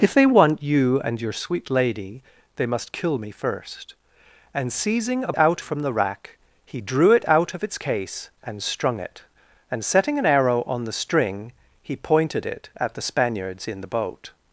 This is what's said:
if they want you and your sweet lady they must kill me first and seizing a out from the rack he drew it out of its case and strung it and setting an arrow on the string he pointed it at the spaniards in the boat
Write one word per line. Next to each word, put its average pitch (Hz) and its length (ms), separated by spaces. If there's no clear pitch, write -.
if - 140
they 269 100
want 180 380
you 139 420
and 117 160
your 113 100
sweet - 380
lady 117 540
they 131 80
must 120 260
kill 156 280
me 107 100
first - 640
and 127 220
seizing 233 500
a 175 120
out 160 280
from 147 240
the 143 120
rack 101 420
he 120 160
drew 135 300
it - 140
out 160 280
of 180 100
its - 140
case - 520
and 104 180
strung 123 380
it - 240
and 113 140
setting 294 340
an 254 80
arrow 131 400
on 123 180
the 113 80
string 110 600
he - 140
pointed 156 500
it - 320
at - 180
the - 80
spaniards 98 680
in 98 140
the 98 40
boat 104 460